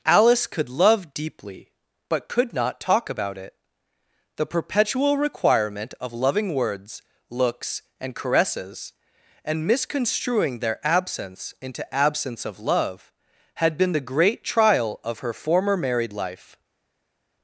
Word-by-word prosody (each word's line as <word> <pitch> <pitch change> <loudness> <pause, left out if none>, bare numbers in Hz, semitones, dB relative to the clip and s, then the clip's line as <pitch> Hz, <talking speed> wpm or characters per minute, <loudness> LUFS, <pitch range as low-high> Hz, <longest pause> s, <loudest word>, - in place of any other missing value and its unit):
Alice 235 +3 +7
could 155 -6 -3
love 180 - +4
deeply, 125 -11 -9 0.4
but - - -1
could 245 0 0
not - - -2
talk 200 +5 +2
about 100 -5 -4
it. 95 0 -12 0.8
The 155 - 0
perpetual 215 - +1
requirement 110 - +1
of 125 -2 -7
loving 140 - 0
words, 105 -4 -3 0.3
looks, 125 0 -2 0.2
and - - -7
caresses, - - -1 0.5
and 155 +1 -2
misconstruing 240 - +1
their 110 -1 -2
absence 155 - -1
into 130 -1 -8
absence 140 -4 0
of - - -7
love, 95 - -1 0.4
had 165 -2 +1
been 185 -1 +2
the 155 - +1
great 155 - +2
trial 210 - +3
of 115 0 -5
her 120 -2 -4
former 185 - +1
married 120 - -1
life. 95 -3 -8
150 Hz, 125 wpm, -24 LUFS, -, 0.8 s, Alice